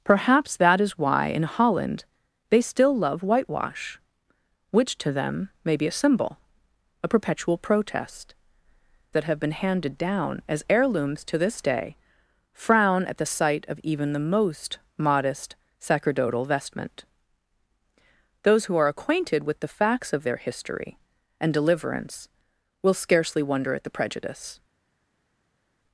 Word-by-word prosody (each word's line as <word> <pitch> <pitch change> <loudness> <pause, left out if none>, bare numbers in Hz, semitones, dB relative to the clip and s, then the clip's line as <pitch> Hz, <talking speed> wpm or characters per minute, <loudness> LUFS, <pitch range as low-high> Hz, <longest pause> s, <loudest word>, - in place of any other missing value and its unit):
Perhaps 250 +9 +5
that 180 +2 +7
is 205 -2 -1
why 140 -4 +2
in 160 - -1
Holland 230 +9 +1 0.4
they 225 +2 +7
still 260 +3 +3
love 155 - -1
whitewash, 230 +7 -2 0.7
which 235 +6 +3
to 150 - -2
them 140 +7 -3
may 160 -4 +1
be 150 0 0
a - - -4
symbol, 285 -4 +1 0.6
a - - 0
perpetual 170 -6 0
protest; 210 +3 -3 0.8
that 155 -1 0
have 155 -2 -2
been 150 -1 -2
handed 180 -4 -3
down 185 +2 -3
as 150 -1 -3
heirlooms 170 - +2
to 165 - -3
this 195 +7 -1
day, - - -2 0.6
frown 195 -5 +4
at - - -8
the 155 - -2
sight 150 -1 0
of - - -7
even 145 -2 -2
the 145 - -2
most 180 +1 -1 0.2
modest 140 -3 0 0.2
sacerdotal 130 -6 0
vestment. 140 0 -5 1.4
Those 215 +1 +5
who 180 - -2
are 150 -2 +4
acquainted 300 - -1
with 150 0 -4
the 155 - -5
facts 225 +4 0
of 150 -1 -2
their 120 - -1
history - - -9 0.4
and 160 0 0
deliverance 160 +3 -1 0.5
will 190 0 +5
scarcely 165 -4 +2
wonder 135 -2 -1
at - - -7
the - - -7
prejudice. - - -7
165 Hz, 135 wpm, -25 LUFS, 150-205 Hz, 1.4 s, that